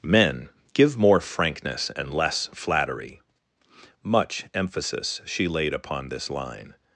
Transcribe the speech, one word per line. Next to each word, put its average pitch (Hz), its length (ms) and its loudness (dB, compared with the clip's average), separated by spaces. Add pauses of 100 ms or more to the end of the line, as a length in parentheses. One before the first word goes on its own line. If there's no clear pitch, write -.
"Men, 78 460 2 (240)
give 139 240 6
more 101 220 8
frankness - 720 -4
and 69 200 -8
less 76 420 0
flattery," 65 680 -4 (800)
Much - 500 0
emphasis - 760 -4
she - 220 -2
laid 80 280 0
upon 69 340 -6
this 65 180 -8
line. 60 460 -10 (220)